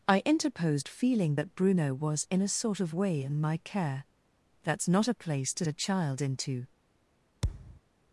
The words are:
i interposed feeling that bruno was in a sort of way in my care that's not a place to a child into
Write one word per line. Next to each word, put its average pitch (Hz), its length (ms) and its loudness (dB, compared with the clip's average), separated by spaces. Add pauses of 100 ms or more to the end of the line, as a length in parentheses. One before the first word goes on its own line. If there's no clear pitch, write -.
i 196 180 6
interposed 170 600 2
feeling 208 480 0
that 147 200 -2
bruno 175 380 2
was 151 380 -2
in 190 100 2
a 202 60 0
sort 202 320 -2
of 175 140 -2
way 175 280 0
in 143 200 -2
my 156 160 0
care 143 480 -4 (580)
that's - 240 -2
not 208 220 4
a 233 40 0
place 139 420 -4
to 175 120 -2
a 151 60 -2
child 160 480 -2
into 131 480 -4 (1400)